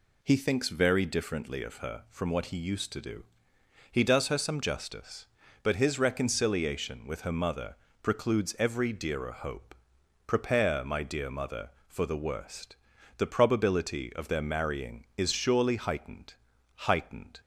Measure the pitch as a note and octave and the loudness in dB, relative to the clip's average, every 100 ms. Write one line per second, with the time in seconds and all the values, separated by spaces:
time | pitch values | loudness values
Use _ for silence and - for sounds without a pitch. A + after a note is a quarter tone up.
0 | _ _ - C3+ - C3 - D#2+ F2+ F#2+ | _ _ 2 2 4 0 -2 4 6 6
1 | F2 D#2 - D#2 B1+ C2+ A#1 - C2 A1 | 4 0 -2 -6 -4 -6 -6 -8 -8 -10
2 | - - F2+ F2 F2 F2+ E2+ G2 - - | -14 -6 0 0 -2 -6 -4 -4 -4 -8
3 | - - - _ _ _ _ - - B2 | -10 -12 -16 _ _ _ _ -20 -2 2
4 | A2+ C3 - D3 - D3+ F2 C#2 - G#1+ | 4 4 4 -2 -2 -2 -2 -4 -8 -14
5 | - - - _ - - G#2+ G2 C#3+ C3 | -14 -18 -18 _ -20 -2 -2 2 2 4
6 | C3 B2+ B2 - A#2 F#2+ D#2 C#2 - B1+ | 0 2 -2 2 2 2 0 -2 -8 -10
7 | A#1 D#2 F2 E2 F2 C#2 G#1+ - _ _ | -8 -6 -2 0 -2 -2 -8 -14 _ _
8 | - G#2 A#2 A2 F#2 - A#2 A#2 A#2+ G#2 | -2 0 2 2 0 0 0 2 -2 -2
9 | D#2+ C#2 B1+ - - - - - _ _ | -4 -4 -6 -8 -8 -8 -14 -20 _ _
10 | _ _ - A2+ - B2 G2+ C#2+ C2 D2 | _ _ -2 -2 2 4 4 2 -2 -4
11 | C#2 D2+ C2+ C2+ C2 A#1+ G1+ _ _ - | -2 -4 -4 -4 -6 -6 -10 _ _ -4
12 | D#2 D#2 D2+ A#1 - - - - _ _ | 0 0 -2 -4 -8 -14 -16 -20 _ _
13 | - - F#2 - A#2+ A#2+ G2+ F2+ D#2+ D2 | -20 -4 -2 6 6 8 4 4 0 -6
14 | A#1+ - D#2 D#2+ D2+ D#2 D#2 C#2+ B1 A#1 | -6 -8 -2 -2 0 0 0 -2 -6 -12
15 | - - F2+ - - B2 B2 A#2 - D2+ | -12 -2 0 2 4 4 4 2 -2 -4
16 | - - - - _ _ _ - - F2 | -6 -16 -18 -20 _ _ _ -6 2 2
17 | - A#1 G1+ - | 0 -14 -14 -20